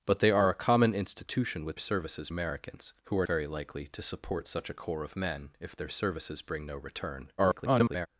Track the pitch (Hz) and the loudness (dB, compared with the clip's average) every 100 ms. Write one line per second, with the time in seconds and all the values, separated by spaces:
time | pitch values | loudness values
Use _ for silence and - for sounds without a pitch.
0 | - 98 107 101 98 - - 120 117 101 | 0 4 6 6 4 4 4 6 6 4
1 | 98 - - - 120 85 78 - - 98 | -4 -6 -4 -2 -2 -4 -6 -4 -2 -2
2 | 80 - 78 87 85 - - - - _ | -2 -6 -4 -4 -4 -6 -10 -12 -14 _
3 | - 98 90 82 73 76 73 - 71 - | -2 0 2 0 0 -4 -6 -8 -8 -6
4 | - - - 92 - 82 - - - 78 | -6 -6 -4 -4 -4 -6 -6 -8 -6 -4
5 | 76 - 92 76 71 _ 85 - 76 - | -4 -4 -4 -4 -10 _ -14 -8 -4 0
6 | 101 80 - 76 - 80 73 71 71 - | 0 -2 -6 -6 -6 -8 -6 -10 -10 -8
7 | 80 69 65 - 95 - - 127 117 90 | -8 -8 -12 4 4 4 2 4 4 2
8 | 85 | -4